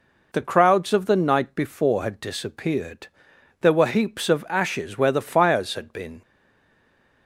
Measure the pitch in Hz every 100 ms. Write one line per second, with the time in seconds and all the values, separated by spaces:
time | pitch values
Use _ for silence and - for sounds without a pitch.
0 | _ _ _ 151 - 180 180 196 180 208
1 | 190 190 156 139 135 - 143 - 143 104
2 | 104 101 107 - 104 - 165 139 85 82
3 | - _ _ _ _ _ 170 160 147 208
4 | 214 - - 151 - 185 180 - 85 101
5 | 135 139 - 160 175 127 92 101 - 95
6 | 87 82 _ _ _ _ _ _ _ _
7 | _ _